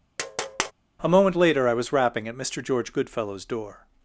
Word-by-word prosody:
A 160 - +1
moment 190 +1 +6
later 160 -7 +5
I 120 - +4
was 120 +4 -3
rapping 120 -5 +1
at 115 - -10
Mister 130 +3 -4
George 125 -3 -2
Goodfellow's 100 -8 -5
door. 110 -5 -9
125 Hz, 165 wpm, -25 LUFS, 115-145 Hz, -, moment